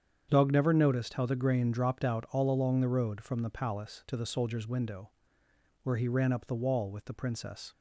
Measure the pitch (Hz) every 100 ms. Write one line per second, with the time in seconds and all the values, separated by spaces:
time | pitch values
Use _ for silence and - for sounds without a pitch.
0 | _ _ - 143 139 139 147 160 147 123
1 | 113 - 123 127 131 127 120 117 123 127
2 | 127 113 113 135 135 131 131 131 127 127
3 | 117 101 - 117 113 - 123 104 107 -
4 | - 117 117 - 120 113 110 127 113 95
5 | 104 _ _ _ _ _ _ _ 131 117
6 | 120 127 131 123 - 120 127 131 101 104
7 | - 113 127 117 101 101 - _